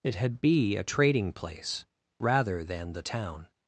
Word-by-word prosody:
It 130 Hz, -4 st, -1 dB
had 125 Hz, -1 st, -2 dB
be 140 Hz, -10 st, +4 dB
a -, -, -3 dB
trading 135 Hz, -10 st, +3 dB
place -, -, -7 dB, 0.3 s
rather 115 Hz, -8 st, +2 dB
than 85 Hz, 0 st, -8 dB
the 85 Hz, 0 st, -9 dB
town. 85 Hz, -7 st, -7 dB
110 Hz, 165 wpm, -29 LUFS, 85-130 Hz, 0.3 s, be